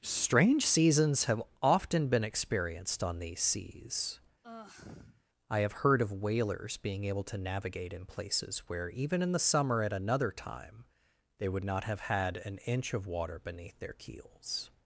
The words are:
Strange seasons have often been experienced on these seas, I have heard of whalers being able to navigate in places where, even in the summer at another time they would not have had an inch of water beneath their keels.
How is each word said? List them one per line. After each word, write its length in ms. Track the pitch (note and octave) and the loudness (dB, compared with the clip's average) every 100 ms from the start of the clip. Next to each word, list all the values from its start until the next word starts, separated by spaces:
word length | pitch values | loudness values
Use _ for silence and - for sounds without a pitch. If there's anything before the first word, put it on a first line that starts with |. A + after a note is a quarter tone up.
Strange 600 | - - - B2+ G3 D4 | -4 -2 4 8 8 6
seasons 600 | - - D#3+ D3 D#3 C#3 | 4 6 6 6 4 4
have 180 | - A2 - _ | 2 0 -2 _
often 460 | C3+ F#3 - E3+ C#3 | 4 4 4 0 4
been 160 | B2 | 2
experienced 800 | A2 - - G#2+ E2+ E2 F#2 - | 2 -4 0 0 0 -4 -6 -2
on 160 | F2+ E2+ | -2 -2
these 200 | E2+ F2 | -6 -2
seas, 800 | - - F#2 - - - - - _ _ A#3+ A3+ G#3 - - - - _ _ _ _ | 0 0 -6 -14 -8 -6 -6 -8 _ _ -18 -16 -16 -18 -16 -16 -18 _ _ _ _
I 80 | G#2+ | 0
have 220 | G#2 - | 0 2
heard 180 | C#3+ C3 | 4 4
of 220 | G#2+ F#2+ | 2 0
whalers 540 | G#2 A2+ G#2 F2+ - - | 0 0 0 -2 -6 -6
being 280 | G#2+ G2 | -6 -4
able 200 | G2+ G2 | -2 -2
to 140 | G2 G2+ | -4 -6
navigate 540 | F#2 G2 F#2+ F#2 F2+ | -4 -4 -4 -6 -8
in 140 | F2+ F#2+ | -10 -10
places 540 | - G2+ - - - - | -10 -4 -4 -4 -10 -6
where, 200 | F2 F2 | -4 -4
even 300 | A#2 C#3+ F3+ | -4 -2 0
in 120 | F3+ | 0
the 80 | F3+ | 0
summer 420 | - D3+ C#3 A#2 | 2 2 2 2
at 100 | G#2 | 0
another 380 | G2 G2 C3+ A#2 | 0 0 2 0
time 540 | - - B1 - A2 - _ _ _ _ _ | -2 -10 -12 -14 -18 -20 _ _ _ _ _
they 100 | G2 | -2
would 160 | F#2+ | 0
not 180 | G2 F#2+ | 0 -2
have 200 | G2+ G#2 | -2 -6
had 340 | - G2+ F#2 F2 | -2 0 0 -4
an 220 | G#2 G2 | -8 -8
inch 360 | - B2 B2+ | -2 -2 -2
of 140 | A#2 G2 | -4 -4
water 320 | E2+ E2 E2 | -4 -4 -6
beneath 420 | - E2+ F#2 - | -10 -10 -14 -12
their 140 | - | -12
keels. 760 | - - - - - - - - _ | -10 -14 -14 -16 -18 -8 -8 -8 _